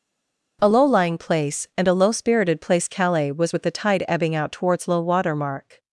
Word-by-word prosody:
A 205 - +7
low 235 +6 +6
lying 185 -11 +2
place 160 -4 -3
and 185 - +1
a 185 - +4
low 190 +3 +4
spirited 220 -8 0
place 175 -2 0
Calais 175 -6 -1
was, 170 +4 -2
with 170 -2 -4
the 170 - -1
tide 200 -4 -1
ebbing 170 -1 -1
out 150 -1 -3
towards 180 -2 -2
low 175 -1 0
water 175 -1 0
mark. 145 - -8
175 Hz, 200 wpm, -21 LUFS, 160-190 Hz, -, A